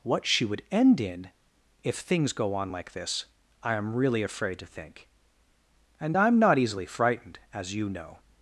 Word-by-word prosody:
What -, -, -1 dB
she -, -, +4 dB
would 105 Hz, 0 st, -6 dB
end 245 Hz, +4 st, +7 dB
in, 90 Hz, -1 st, -7 dB, 0.5 s
if -, -, -3 dB
things 155 Hz, -9 st, 0 dB
go 100 Hz, -, -2 dB
on 100 Hz, -1 st, -4 dB
like 90 Hz, -2 st, -10 dB
this, -, -, -4 dB, 0.4 s
I 115 Hz, -1 st, -1 dB
am 110 Hz, +1 st, -4 dB
really 125 Hz, -3 st, +1 dB
afraid 100 Hz, -, -5 dB
to -, -, -13 dB
think; -, -, -17 dB, 0.9 s
and 155 Hz, +4 st, -1 dB
I'm 225 Hz, +4 st, +6 dB
not 215 Hz, -10 st, +7 dB
easily 105 Hz, -8 st, -1 dB
frightened, 120 Hz, 0 st, -1 dB
as 100 Hz, -2 st, -8 dB
you 105 Hz, -1 st, -4 dB
know. 85 Hz, -4 st, -12 dB
110 Hz, 180 wpm, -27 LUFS, 100-145 Hz, 0.9 s, end